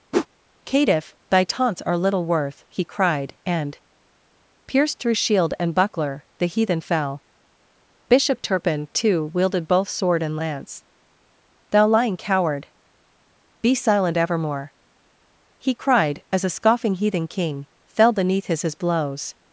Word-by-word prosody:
"Caitiff, 270 - +1
thy 185 -1 +6
taunts 245 0 -1
are 175 0 -1
little 190 -1 0
worth," 155 -5 -2
he 180 - -4
cried, 160 -9 -1
and, 160 -5 -3 0.9
pierced 290 +3 +1
through 235 -2 0
shield 195 -6 +2
and 170 -1 -1
buckler, 155 -7 0
the 175 - 0
heathen 180 -2 0
fell. 145 -5 -2 0.9
Bishop 270 +2 +4
Turpin, 165 -6 -1
too, 170 -9 +1
wielded 180 -2 0
both 185 +2 +2
sword 175 -3 0
and 155 0 -4
lance. 155 -3 -6 0.9
"Thou 210 0 +6
lying 220 -3 +3
coward, 170 -8 -1 0.9
be 245 +3 +4
silent 205 -9 +2
evermore!" 155 -4 -2 0.8
he 260 -2 -1
cried, 225 - +2
as 190 0 0
a 185 - +1
scoffing 220 +3 +2
heathen 185 -4 -1
king 150 -6 -5 0.2
fell 225 +2 +5
beneath 195 -2 0
his 165 -2 -1
his 160 -3 -2
blows. 155 -5 -3
180 Hz, 130 wpm, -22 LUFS, 160-210 Hz, 0.9 s, thy